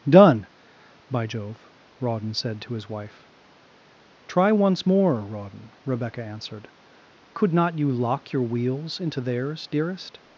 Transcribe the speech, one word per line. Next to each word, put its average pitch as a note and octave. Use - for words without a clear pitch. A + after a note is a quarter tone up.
"Done, C#3+
by A#2+
Jove," A2
Rawdon A2+
said A2
to -
his G#2+
wife. G#2
"Try F#3+
once G3
more, F#3
Rawdon," G#2
Rebecca B2
answered. G#2+
"Could F#3+
not E3+
you C#3+
lock B2
your C3+
wheels B2+
into D#3
theirs, B2+
dearest?" E3